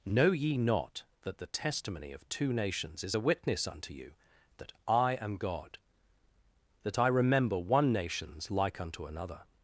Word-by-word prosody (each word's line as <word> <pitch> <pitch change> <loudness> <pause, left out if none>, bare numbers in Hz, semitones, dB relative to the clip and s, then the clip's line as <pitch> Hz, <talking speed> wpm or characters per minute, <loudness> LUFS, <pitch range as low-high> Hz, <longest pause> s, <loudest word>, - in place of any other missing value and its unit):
Know 125 - +6
ye 150 -5 0
not 115 - 0 0.2
that - - -7
the - - -9
testimony 100 - -4
of 70 - -15
two 140 -2 -1
nations 95 -9 -2
is 95 +4 -2
a 110 - +2
witness 160 +9 +1
unto - - -10
you 65 -1 -14 0.5
that - - -14 0.2
I 125 +2 +5
am 105 -5 -5
God, - - -6 1.1
that 105 0 -4
I 120 +1 +6
remember 125 -3 +4
one 130 +9 +4
nations 85 -6 -3
like 95 -2 0
unto 80 -3 -8
another? 80 +2 -10
110 Hz, 160 wpm, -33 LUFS, 85-130 Hz, 1.1 s, Know